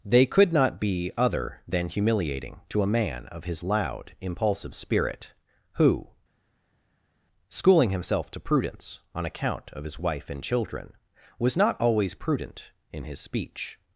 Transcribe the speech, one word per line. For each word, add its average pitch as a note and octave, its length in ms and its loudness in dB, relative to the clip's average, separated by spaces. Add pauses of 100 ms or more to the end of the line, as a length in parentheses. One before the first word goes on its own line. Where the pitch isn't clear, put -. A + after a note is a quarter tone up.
They B2 220 6
could F#3+ 260 4
not C#3+ 280 2
be F2+ 360 0
other F2+ 520 -2
than F2 220 0
humiliating E2+ 800 -2
to G#2 120 0
a G2 40 2
man G2 400 -2
of E2 180 -12
his E2+ 180 -4
loud, F2 580 -2
impulsive F#2 540 -2
spirit, - 600 -2 (400)
who, G#2+ 340 2 (1400)
schooling D#3 420 4
himself F#2 400 -2
to E2+ 100 -10
prudence - 600 -2 (140)
on F2 120 -2
account F2+ 460 -6
of D2 120 -8
his - 140 -6
wife D#2+ 320 -4
and C#2+ 140 -6
children, E2 480 -4 (480)
was B2 160 2
not G3+ 240 2
always A2 340 2
prudent - 560 -4 (220)
in D2 120 -6
his C#2+ 160 -6
speech. - 600 -6 (160)